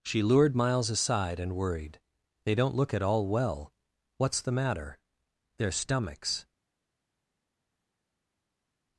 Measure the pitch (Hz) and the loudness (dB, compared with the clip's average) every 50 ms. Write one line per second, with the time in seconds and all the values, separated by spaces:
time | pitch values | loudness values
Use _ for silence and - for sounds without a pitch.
0 | _ - - 113 104 107 123 139 147 151 127 120 120 123 127 127 120 107 107 - | _ -2 -2 0 2 4 6 6 6 4 4 2 2 2 2 0 0 0 -2 -2
1 | - - 123 104 95 85 87 87 87 92 92 92 95 92 85 80 78 76 76 - | 0 0 0 0 0 0 -2 -4 -4 -4 -2 -2 0 -2 -2 -4 -6 -10 -14 -20
2 | _ _ _ _ _ _ _ _ _ 110 107 110 127 139 - 123 139 - - 101 | _ _ _ _ _ _ _ _ _ 0 2 2 2 0 2 0 0 0 0 0
3 | 95 95 107 113 101 95 104 117 131 110 78 73 76 - _ _ _ _ _ _ | 0 2 2 0 0 0 0 0 0 0 -2 -6 -8 -14 _ _ _ _ _ _
4 | _ _ _ _ 131 135 - - - 131 123 127 135 131 110 80 73 69 - _ | _ _ _ _ -2 0 0 -2 -2 -2 -2 0 0 -2 -2 -4 -6 -10 -14 _
5 | _ _ _ _ _ _ _ _ _ _ _ - 113 95 - - - - 135 131 | _ _ _ _ _ _ _ _ _ _ _ -2 -2 -2 -2 -4 -4 -2 -2 -2
6 | 110 82 73 - - - - - - _ _ _ _ _ _ _ _ _ _ _ | -2 -4 -8 -8 -6 -4 -4 -4 -8 _ _ _ _ _ _ _ _ _ _ _
7 | _ _ _ _ _ _ _ _ _ _ _ _ _ _ _ _ _ _ _ _ | _ _ _ _ _ _ _ _ _ _ _ _ _ _ _ _ _ _ _ _
8 | _ _ _ _ _ _ _ _ _ _ _ _ _ _ _ _ _ _ _ | _ _ _ _ _ _ _ _ _ _ _ _ _ _ _ _ _ _ _